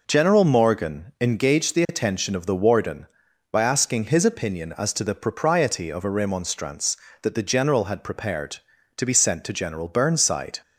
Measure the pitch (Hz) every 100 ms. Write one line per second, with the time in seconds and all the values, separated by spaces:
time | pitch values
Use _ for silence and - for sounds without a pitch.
0 | - 147 170 208 175 123 113 107 80 76
1 | 87 _ 123 107 131 151 - 170 170 -
2 | 110 95 - 95 87 92 107 117 90 73
3 | 78 _ _ _ _ 107 117 139 - 120
4 | 110 165 220 226 110 90 80 80 104 -
5 | 104 98 110 - 156 175 139 - 82 82
6 | 98 101 104 92 87 - 76 73 - -
7 | - - 113 117 101 127 143 131 95 95
8 | - - 107 80 71 - _ _ _ -
9 | 127 123 - 85 - 104 87 78 85 113
10 | 143 160 - 73 - - _